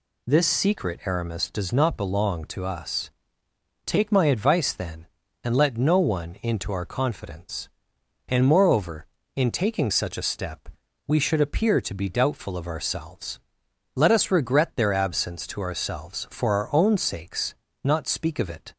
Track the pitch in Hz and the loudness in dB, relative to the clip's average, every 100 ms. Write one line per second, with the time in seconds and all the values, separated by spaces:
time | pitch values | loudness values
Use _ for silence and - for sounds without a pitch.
0 | _ _ - 151 175 - 196 208 90 85 | _ _ 2 2 2 0 0 0 -4 -4
1 | - 90 85 85 - - 92 120 160 - | -2 -2 -2 -4 -4 -4 0 2 2 0
2 | 98 101 104 85 - - 92 90 - - | -2 2 0 0 -6 -6 -4 -6 -6 -8
3 | - _ _ _ _ _ _ _ - - | -8 _ _ _ _ _ _ _ -2 -2
4 | 214 196 156 117 131 175 - - 87 80 | 2 4 4 4 2 2 0 -4 -8 -8
5 | - _ _ _ 120 123 143 117 139 185 | -16 _ _ _ 0 2 2 2 2 4
6 | 151 90 85 87 117 110 - 92 87 - | 2 0 -4 -6 -2 -2 -2 -4 -4 -2
7 | 131 107 - 78 - - - _ _ _ | -2 -2 -10 -12 -10 -12 -12 _ _ _
8 | _ _ - 127 131 165 190 117 90 76 | _ _ -2 2 4 6 6 4 0 -10
9 | - _ _ - 127 - 208 214 117 - | -14 _ _ -2 0 2 -2 0 -2 0
10 | 98 - - - 85 76 - - _ _ | -2 -4 -6 -6 -8 -8 -14 -18 _ _
11 | - 151 - 151 147 - 226 160 - 98 | -2 0 2 2 2 2 2 2 0 -4
12 | 98 117 139 147 - 90 85 80 - 85 | -2 2 0 0 -6 -6 -6 -6 -6 -6
13 | 82 87 - - _ _ _ _ _ - | -10 -14 -14 -14 _ _ _ _ _ 2
14 | 160 220 - 180 120 135 165 - 107 95 | 4 4 4 0 4 2 2 2 2 2
15 | 95 87 90 87 - - 90 87 - 82 | 0 -2 -6 -8 -10 -6 -6 -4 -6 -6
16 | 78 - - - 117 101 104 147 208 214 | -8 -12 -12 -2 0 2 2 2 4 2
17 | - 95 85 - - - _ _ 135 156 | 0 -6 -8 -8 -8 -10 _ _ 0 0
18 | - - 160 151 92 80 - | -2 -2 -2 -2 -4 -6 -12